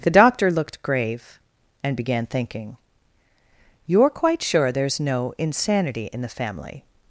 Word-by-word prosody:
The - - +3
doctor 205 +1 +7
looked 160 -3 -4
grave, 120 -4 -3 0.4
and 140 -1 -2
began 120 -1 -2
thinking. 115 -2 -7 1.1
'You're 220 +11 +6
quite 330 +2 0
sure 145 -7 +2
there's 135 +1 -1
no 125 -4 -2
insanity 155 - -1
in 120 - -7
the 120 - -5
family. 110 - -9
135 Hz, 135 wpm, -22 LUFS, 120-170 Hz, 1.1 s, doctor